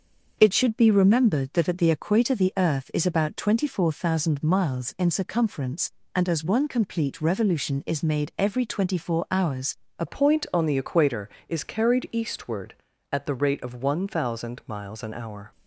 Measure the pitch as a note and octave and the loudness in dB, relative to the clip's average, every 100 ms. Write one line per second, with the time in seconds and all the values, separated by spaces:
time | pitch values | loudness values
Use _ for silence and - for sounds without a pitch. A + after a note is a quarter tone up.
0 | _ _ _ _ G#3+ - B3+ - A3+ G3+ | _ _ _ _ 4 6 0 4 4 6
1 | F#3+ A#3+ B3 D3+ C3+ - E3 F3 E3 D#3 | 6 6 4 2 0 0 0 2 2 2
2 | - G#3+ A#3+ A3+ F#3+ - F3+ C3+ - F3 | 2 0 2 2 0 2 0 0 -2 -2
3 | F3+ E3 D#3 - - A3 D4 - E3+ - | 0 0 -2 -2 0 0 0 0 0 0
4 | E3+ D#3+ E3 C#3+ D3+ F#3+ E3 B2+ B2 - | 0 0 0 0 2 2 0 -2 -6 -2
5 | F3 - F3+ A3+ A#3 - B2+ C#3 - - | -2 0 -4 0 -2 -2 -6 -4 -8 -10
6 | - F3+ F3 E3 D#3 A3+ D4 A#3+ G#3 - | -6 -2 0 0 0 0 0 -2 -2 0
7 | C#3+ - D#3 F#3+ G#3+ E3 - C#3 - D#3+ | -2 0 -2 2 0 0 -2 -4 -2 -2
8 | D#3 D3+ D3 - G3+ B3+ A#3+ - F#3 F3 | 0 0 -2 -2 -2 0 -4 -2 0 -2
9 | - E3 - F#3+ F3 C3 C3 - - - | 0 -2 0 0 0 -2 -6 -10 -20 -8
10 | E3 - C#4+ D#4 - F3 D#3+ C3+ C3+ F3 | -8 0 2 2 0 0 2 0 0 2
11 | D3 A#2 G2+ - - D#3 - - A3+ B3 | 2 0 -8 -16 -8 -8 -6 -2 2 2
12 | - A3+ A3+ - - G#2+ F#2 - _ _ | 0 -6 -6 -10 -6 -8 -8 -16 _ _
13 | _ C#3+ D3 B2+ C#3+ C#3 B2 A#2+ C3+ D3+ | _ -6 -4 -2 0 -2 -6 -4 -2 -2
14 | G3 E3+ B2+ A#2 A#2 A#2+ - G#2 G2+ A2 | -2 -2 -2 -4 -8 -10 -10 -10 -8 -10
15 | A2 G#2+ A2+ G#2 G#2 _ | -8 -8 -10 -12 -16 _